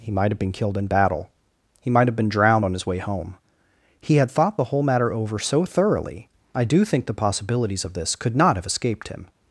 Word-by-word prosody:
"He 115 -1 -10
might 100 +1 +1
have 105 - -4
been 95 -2 -2
killed 100 0 -3
in 100 - -3
battle; 95 -1 +1 0.5
he - - -4
might 120 0 +5
have 120 - 0
been 110 -1 0
drowned 105 +1 +4
on 95 - 0
his 90 0 -5
way 90 -1 -3
home. 95 -2 -7 0.6
He 155 - +1
had 135 -4 +4
thought 160 +9 +1
the 135 - 0
whole 140 +3 -1
matter 125 -4 +2
over 110 -1 -4
so 140 - +1
thoroughly, 185 +3 -1 0.2
I 125 -2 0
do 170 - +4
think 150 - -1
the 115 - -4
possibilities 105 0 -2
of 85 - -10
this 80 -2 -2
could - - -4
not - - +5
have - - -8
escaped - - -3
him. - - -14
110 Hz, 235 wpm, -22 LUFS, 100-125 Hz, 0.6 s, might